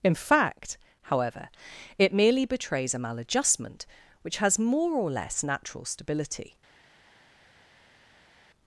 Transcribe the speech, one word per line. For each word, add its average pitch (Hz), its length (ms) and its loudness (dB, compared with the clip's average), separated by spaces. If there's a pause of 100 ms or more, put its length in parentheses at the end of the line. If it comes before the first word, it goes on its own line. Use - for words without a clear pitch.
In 175 120 6
fact, - 600 0 (260)
however, 123 460 -2 (480)
it 190 160 6
merely 233 320 4
betrays 131 480 -4
a 127 40 -4
maladjustment 117 880 -2 (360)
which - 160 -8
has 202 200 2
more 294 360 2
or 208 160 0
less 120 340 -4
natural - 400 -4
stability. - 720 -6 (2000)